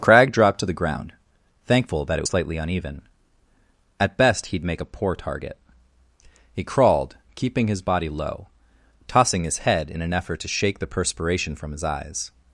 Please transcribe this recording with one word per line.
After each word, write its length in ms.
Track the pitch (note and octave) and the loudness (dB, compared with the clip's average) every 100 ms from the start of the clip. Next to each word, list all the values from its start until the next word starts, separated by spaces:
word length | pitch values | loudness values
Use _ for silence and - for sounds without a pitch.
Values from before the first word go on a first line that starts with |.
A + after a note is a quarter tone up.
Crag 300 | - A#2 C3+ | 10 8 8
dropped 280 | A#2 G#2 - | 6 4 4
to 40 | |
the 80 | F#2+ | -6
ground, 400 | E2 D#2+ C2 - _ _ _ _ _ - | -2 -2 -4 -10 _ _ _ _ _ 0
thankful 380 | B2 B2 D#2+ | 0 2 -4
that 120 | D2 D#2+ | -2 -2
it 80 | |
slightly 340 | D#2 F#2 D2+ D#2+ | 0 -2 -2 -6
uneven. 460 | D#2+ F#2 D2+ C#2 _ _ _ _ _ _ _ _ _ _ | -4 -4 -6 -14 _ _ _ _ _ _ _ _ _ _
At 180 | G2 - | -4 4
best 300 | B2+ G#2 - | 2 2 -4
he'd 160 | F2+ | -6
make 180 | F2 E2 | -4 -6
a 40 | |
poor 300 | F2+ - G2 | -8 -4 -4
target. 440 | E2+ - C#2 - - _ _ _ _ _ _ - _ _ | -4 -8 -8 -10 -16 _ _ _ _ _ _ -20 _ _
He 120 | - | -12
crawled, 540 | F2 - A#2+ D#2 C2+ - _ | -4 4 6 4 0 -12 _
keeping 320 | - B2+ B2+ A2 | -6 -4 0 0
his 160 | G2 | -2
body 260 | F#2+ F2+ E2 | -2 -2 -2
low, 380 | D2+ C#2+ - F#2 _ _ _ _ _ - | -6 -6 -8 -16 _ _ _ _ _ 0
tossing 360 | - - F#2+ | 2 4 0
his 160 | E2 - | -4 -2
head 320 | B2+ F#2 D2 | 0 0 -2
in 100 | D#2+ | -6
an 120 | E2 | -2
effort 260 | F2+ - E2 | -2 -4 -8
to 80 | - | -6
shake 320 | - G2+ F#2+ | -2 -2 -2
the 80 | F#2 | -6
perspiration 680 | - F2 - E2+ F2+ - | -4 -4 -4 -2 -2 -4
from 160 | D2 D2+ | -8 -10
his 120 | D2 | -6
eyes. 480 | D#2+ C#2+ D2+ - - _ _ | -6 -6 -8 -12 -12 _ _